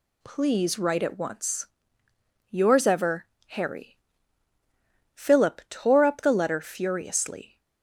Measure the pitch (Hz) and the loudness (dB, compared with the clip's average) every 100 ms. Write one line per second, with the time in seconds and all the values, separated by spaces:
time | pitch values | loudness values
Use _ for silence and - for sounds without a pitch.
0 | _ _ - - 285 214 175 220 175 165 | _ _ -14 -4 0 0 0 0 -2 -2
1 | 170 190 127 110 - - - _ _ _ | -4 -6 -10 -8 -8 -8 -12 _ _ _
2 | _ _ _ _ _ 180 196 262 233 180 | _ _ _ _ _ 0 4 4 4 2
3 | 175 170 _ _ _ - 165 - - _ | 0 -4 _ _ _ -8 -6 -8 -18 _
4 | _ _ _ _ _ _ _ _ _ _ | _ _ _ _ _ _ _ _ _ _
5 | _ _ - 285 220 - _ - 233 277 | _ _ 4 4 4 0 _ -4 2 4
6 | 294 285 294 220 160 160 - - 185 185 | 4 2 0 2 0 -4 -8 -6 -4 -4
7 | - - - - - _ _ _ | -4 -6 -6 -10 -16 _ _ _